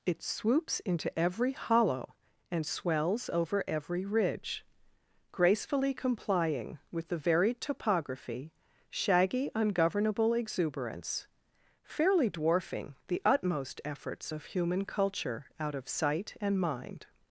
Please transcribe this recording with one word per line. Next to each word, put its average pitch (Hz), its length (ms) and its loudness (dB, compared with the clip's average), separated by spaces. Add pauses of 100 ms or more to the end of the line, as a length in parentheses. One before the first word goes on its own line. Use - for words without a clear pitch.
It - 180 -2
swoops - 580 0
into - 360 -2
every 185 340 0
hollow 220 640 0 (340)
and 165 160 0
swells 170 640 0
over 170 380 0
every 175 360 -2
ridge, 196 640 -2 (640)
gracefully 262 640 2
complying 165 880 0 (120)
with 165 180 -4
the 175 80 -2
varied 175 440 2
topography, 151 880 -2 (380)
shaggy, 196 640 2
ungovernable 214 800 2
exuberance, 151 920 -4 (560)
fairly 330 460 2
dwarfing 156 680 0 (120)
the 180 160 -2
utmost 180 600 0
efforts - 480 -6
of 156 140 -8
human 180 400 0
culture 151 640 -2 (120)
out 151 160 -2
of 131 140 -8
sight 156 500 -2
and 202 200 0
mind. 151 480 -4 (240)